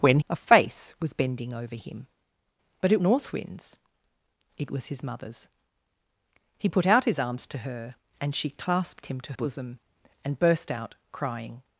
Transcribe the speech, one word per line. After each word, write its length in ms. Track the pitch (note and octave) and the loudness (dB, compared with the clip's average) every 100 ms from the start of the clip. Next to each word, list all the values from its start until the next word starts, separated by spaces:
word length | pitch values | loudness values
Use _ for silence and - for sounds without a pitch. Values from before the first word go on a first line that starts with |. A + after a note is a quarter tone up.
When 200 | C#3 C#3 - | 8 6 2
a 80 | - | -6
face 580 | - A3 A2+ - - - | 6 6 6 -6 -18 -8
was 100 | D#3+ | -6
bending 420 | - C3 B2 B2 | -2 -2 -2 -6
over 220 | A#2+ A#2 | -8 -8
him; 320 | A2+ - A2 C3 _ _ _ _ _ _ _ | -10 -10 -14 -14 _ _ _ _ _ _ _
but 140 | F#3 | 4
it 80 | G#3 | 4
North 300 | F3+ C4+ - | 6 4 2
Wind's; 440 | - - - - - _ _ _ _ _ _ _ - | -8 -8 -14 -14 -20 _ _ _ _ _ _ _ -8
it 140 | C#3+ | -6
was 160 | C3+ - | -6 -6
his 160 | C3+ | -8
mother's. 460 | C3+ A#2 G#2+ A#2 - _ _ _ _ _ _ _ _ _ _ _ | -8 -8 -12 -14 -20 _ _ _ _ _ _ _ _ _ _ _
He 100 | G3 | 0
put 160 | F#3+ F3 | 2 4
out 200 | A3 - | 4 4
his 120 | D3 | 0
arms 300 | B2 B2 - | -2 -4 -6
to 120 | C3 | -6
her, 360 | B2 B2 A#2 - _ _ | -6 -8 -10 -14 _ _
and 140 | C#3+ C#3 | -4 -2
she 160 | D3 | -4
clasped 560 | - - F3+ F3 - - | -4 0 0 0 -8 -8
him 120 | C3 | -8
to 120 | - | -8
bosom 480 | C3+ C3+ C3+ B2+ B2 _ _ _ _ | -4 -4 -4 -10 -12 _ _ _ _
and 160 | C#3 C#3 | -6 2
burst 320 | E3+ E3 - | 4 4 0
out 240 | A#2+ A2+ - _ | -8 -8 -14 _
crying. 500 | - C3+ A#2 A#2 A#2 _ | -6 -6 -4 -10 -14 _